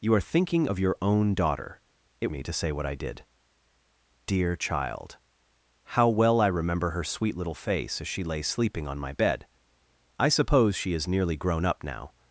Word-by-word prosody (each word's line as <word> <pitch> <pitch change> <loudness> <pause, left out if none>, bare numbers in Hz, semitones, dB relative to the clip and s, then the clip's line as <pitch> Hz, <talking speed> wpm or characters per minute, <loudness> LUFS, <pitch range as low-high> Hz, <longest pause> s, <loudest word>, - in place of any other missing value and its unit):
"You 110 +1 +3
are 110 - +6
thinking 170 - +2
of 100 -7 -2
your 95 0 +2
own 105 0 +3
daughter. 70 -6 -2 0.4
It - - -2
me 70 -3 -7
to - - -6
say 80 - -1
what 75 0 -4
I 70 - -3
did. 70 - -8 1.0
Dear 90 -3 +1
child! - - -4 0.8
how 120 -1 +7
well 115 +1 +5
I 105 - +6
remember 85 -1 0
her 90 -1 -3
sweet 110 +5 -2
little 85 -3 -5
face - - -3
as - - -7
she 95 - -3
lay 80 -2 -4
sleeping 85 -4 -1
on 70 +1 -6
my 70 -1 -6
bed. - - +1 0.7
I 145 - +4
suppose 130 -8 +5
she 95 -2 -2
is 80 0 -2
nearly 90 -3 0
grown 85 +2 -1
up 90 - -1
now. - - -9
90 Hz, 190 wpm, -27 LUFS, 80-105 Hz, 1.0 s, how